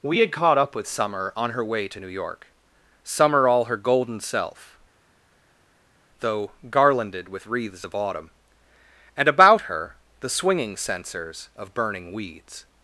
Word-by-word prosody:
We 150 +8 0
had 225 -2 +4
caught 160 -2 +3
up 140 0 +2
with - - -8
Summer 95 -2 -4
on 120 +1 -3
her 120 0 -4
way 110 -2 -4
to 100 - -15
New 95 - -14
York, 95 +1 -11 0.5
Summer 145 -4 +4
all 120 -1 +3
her 120 - -2
golden 120 -1 -1
self, - - -6 1.4
though 105 -2 -4 0.2
garlanded 115 -9 +2
with 95 +1 -12
wreaths 110 -5 -6
of - - -13
Autumn, 95 -6 -6 0.8
and 140 +2 +2
about 190 +8 +9
her - - -8 0.2
the 130 - -8
swinging 170 - 0
censers 80 -2 -8
of 100 -1 -15
burning 100 -6 -5
weeds. 95 -7 -13
115 Hz, 150 wpm, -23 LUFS, 95-140 Hz, 1.4 s, about